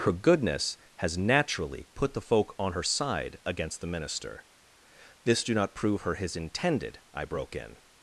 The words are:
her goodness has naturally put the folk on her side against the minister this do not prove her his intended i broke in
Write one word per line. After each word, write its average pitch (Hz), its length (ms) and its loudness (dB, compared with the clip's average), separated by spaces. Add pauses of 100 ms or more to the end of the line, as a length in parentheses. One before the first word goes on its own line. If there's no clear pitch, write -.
her 104 100 4
goodness 101 640 4 (200)
has 85 180 -2
naturally 92 760 0
put - 220 -2
the 110 60 -4
folk 107 360 2
on 95 160 0
her 87 140 -4
side 95 600 -2
against 85 360 -4
the 90 60 -6
minister 76 580 -6 (800)
this 117 180 4
do 120 120 0
not 101 200 2
prove 104 280 2
her 87 120 0
his 90 220 -4
intended 110 640 -2 (120)
i 73 120 -6
broke 73 320 -6
in 57 220 -10 (240)